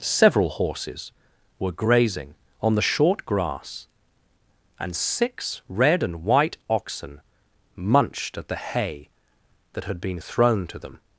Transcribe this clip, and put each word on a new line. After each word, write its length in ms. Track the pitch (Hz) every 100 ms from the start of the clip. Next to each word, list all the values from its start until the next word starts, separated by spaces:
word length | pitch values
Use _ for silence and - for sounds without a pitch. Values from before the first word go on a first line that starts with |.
Several 460 | - - - 107 85
horses 640 | - 87 76 - - - _ _ _ _ _
were 140 | 92
grazing 640 | 85 107 120 117 87 71 - _ _
on 140 | 110
the 80 | 107
short 420 | - - 160 202
grass, 640 | - 101 82 69 - - - _ _ _ _ _ _ _ _ _
and 160 | 92
six 680 | 87 - - 240 - - - -
red 360 | 95 131 175
and 200 | 110 85
white 340 | 85 131 147 - -
oxen 520 | 110 - - 76 71 _ _ _ _ _
munched 640 | - 92 139 120 - - -
at 100 | -
the 100 | 82
hay 520 | - 123 98 73 - _ _ _ _ _ _
that 120 | -
had 140 | 98 90
been 220 | 95 90
thrown 480 | - - 120 107 87
to 120 | 78
them. 200 | 69 67 _